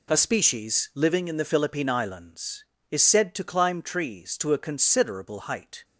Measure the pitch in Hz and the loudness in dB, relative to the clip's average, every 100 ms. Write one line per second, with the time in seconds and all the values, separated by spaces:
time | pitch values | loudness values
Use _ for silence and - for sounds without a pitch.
0 | - 156 - 220 - 117 110 - - 139 | 2 2 4 2 2 0 -4 -4 -4 2
1 | 160 180 175 156 151 156 147 147 135 123 | 2 2 0 -4 2 2 2 -2 0 0
2 | 107 92 85 82 - - - _ _ 147 | -2 -8 -16 -14 -12 -12 -18 _ _ 0
3 | - 208 196 - 185 180 180 175 - 180 | 4 4 2 -4 -2 2 2 0 -4 -4
4 | 151 92 - - 147 143 - 143 - - | -4 -8 -12 -6 0 0 0 0 2 2
5 | 127 95 - 104 - 120 - - - | 2 -2 -8 -10 -6 -8 -8 -20 -20